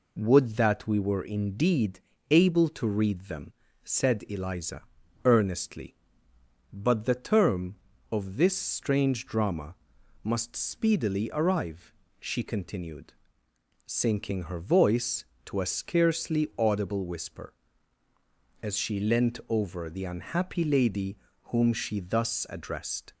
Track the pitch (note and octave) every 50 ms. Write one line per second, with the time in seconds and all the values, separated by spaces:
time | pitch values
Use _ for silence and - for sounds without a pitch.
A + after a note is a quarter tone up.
0 | _ _ _ - G#2+ A2 B2+ C#3+ C3+ A#2 G#2+ A2+ A2+ G#2+ G#2 - - A2 G#2+ G#2
1 | F#2+ G2+ G2+ F#2+ - F2+ G#2 G#2 G2+ G2+ F#2+ G#2+ D3+ F#3+ F#3 C#3 A2 G2 G2 -
2 | _ _ _ _ _ _ D#3 E3 F#3 F#3 E3 E3+ E3 D3+ - - B2 A2 G2+ G#2
3 | A2 G#2 G2 F2+ F#2+ - E2 D2 D2 - _ _ _ _ _ _ _ - - -
4 | - C3 A#2+ G#2 - - G#2 F#2+ F#2 F#2 F#2 F2+ E2 - - - - _ _ _
5 | - _ _ _ - B2+ A#2+ A2+ G#2 F#2+ F2+ - - - - - C2 - _ _
6 | _ _ _ _ _ _ _ _ _ _ _ _ _ _ - G2+ G2+ B2 A#2+ A2
7 | G#2+ B2+ B2 B2 - - G#3+ A3 G3 C#3 G2+ F2+ F2+ F2+ G2+ _ _ _ _ _
8 | _ _ - G#2+ G2 F#2+ F#2+ A#2 E3 G3 - - - - - - - - C3+ C#3
9 | C#3 C#3 C3 A#2 - - - A2 G#2+ G2+ F2+ D#2 D2+ E2 F#2 _ _ _ _ -
10 | - _ - - - G#2+ A#2 A2+ - - - - - - - _ - A3 A3 E3
11 | A#2+ G2+ F#2+ G2 G#2+ - - D3+ D#3+ F3+ F#3+ E3 G2+ E2 E2 F2 - - _ _
12 | _ _ _ _ - - - B2+ A2+ - - G#2 E2+ - - F#2+ F2 E2 D#2 D2
13 | - - _ _ _ _ _ _ _ _ _ _ _ _ _ _ _ - - -
14 | - A#2 G#2+ G2+ - - G2 F#2 F2 D#2+ F2+ E2+ F2 A2 D#3+ F#3+ D#3+ G#2 A2 B2
15 | - - - - - _ _ _ _ - - G2 F#2 - - - - - - E3+
16 | E3+ E3 D#3+ - - - D#3+ D3+ D#3 - _ - A2+ A2 G#2 G2+ G2+ F#2 G2+ G2
17 | F#2+ F2 F2 E2+ - - _ - E2+ - _ _ _ _ _ _ _ _ _ _
18 | _ _ _ _ _ _ _ _ _ _ _ _ - G#2+ G2+ - - - G#2 G2
19 | G2+ A2 A2+ A#2+ B2 A#2 A#2 - - - A2+ A2 G#2 F#2 F#2 F2 E2 D#2+ D#2+ F#2+
20 | F#2+ F2+ F2+ F2 - - - E3+ F#3 - - F3 E3 D3+ C#3+ C3+ B2+ A2+ F#2 G2+
21 | G2 G2 G#2 _ _ _ _ _ _ - - A#2 A#2+ A#2 A2+ - - - G#2 G2+
22 | F2+ F#2 A2+ A2+ A2+ - - - - - - E2+ - - D#2 D2+ - - - -
23 | _ - _ _